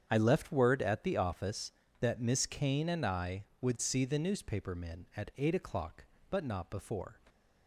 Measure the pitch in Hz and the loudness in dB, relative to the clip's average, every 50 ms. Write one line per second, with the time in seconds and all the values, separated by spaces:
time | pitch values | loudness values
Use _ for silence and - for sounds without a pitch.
0 | _ _ 113 110 107 113 139 - - - 165 135 123 120 135 131 113 98 104 - | _ _ 4 6 6 6 6 4 2 -2 2 4 6 6 6 4 2 0 0 0
1 | - 185 175 104 95 90 - - - 95 113 - - - _ _ _ _ _ _ | 0 0 0 2 0 0 -2 -2 -4 -4 -4 -4 -8 -10 _ _ _ _ _ _
2 | - 117 107 101 123 117 131 135 - - - - 147 135 135 143 156 170 175 165 | 0 0 0 0 0 0 2 2 0 -4 -2 -2 0 0 2 0 0 0 -2 0
3 | 139 98 92 90 90 90 92 98 104 _ _ _ - 123 120 - - - - 131 | 0 0 0 0 -2 -4 -4 -6 -8 _ _ _ 0 0 0 0 -2 0 0 0
4 | 135 127 147 147 156 185 208 - - - 110 95 - 95 90 87 87 85 82 87 | 0 2 0 0 0 0 -2 -4 -4 -4 -4 -4 -4 -4 -6 -6 -6 -8 -10 -10
5 | - - - 104 104 - _ - 139 156 165 185 - - - 98 78 80 - - | -14 -12 -8 -8 -8 -8 _ -2 0 0 0 0 -4 -2 -4 -4 -4 -4 -10 -16
6 | - _ - _ - _ - 202 160 127 104 92 85 _ - 98 - - 117 95 | -20 _ -20 _ -8 _ -4 -4 -2 -2 -4 -4 -4 _ -8 -10 -6 -6 -6 -6
7 | - - - - _ - _ _ _ _ _ _ _ | -6 -8 -14 -20 _ -20 _ _ _ _ _ _ _